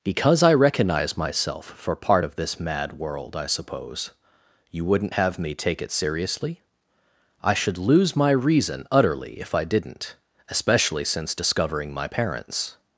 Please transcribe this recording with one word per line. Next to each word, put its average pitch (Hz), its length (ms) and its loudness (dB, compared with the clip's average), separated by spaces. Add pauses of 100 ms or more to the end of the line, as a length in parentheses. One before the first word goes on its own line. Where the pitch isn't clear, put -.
"Because 143 380 2
I 165 120 6
recognize 107 600 2
myself 78 500 -4 (120)
for - 180 -4
part 90 300 4
of 76 140 -6
this - 240 -6
mad 73 380 -4
world, 73 360 -8
I 76 120 -6
suppose. - 640 -8 (600)
You 82 140 -4
wouldn't 98 300 2
have 92 260 0
me 78 160 -4
take 82 280 -2
it - 100 -8
seriously? 90 720 -4 (800)
I 101 120 2
should 92 240 -2
lose 147 380 4
my 143 160 4
reason 127 600 2
utterly 71 480 2
if - 140 -6
I 80 100 2
didn't; - 520 -4 (340)
especially - 540 0
since 80 300 -4
discovering 76 600 -2
my 71 140 -6
parents." - 720 -6 (200)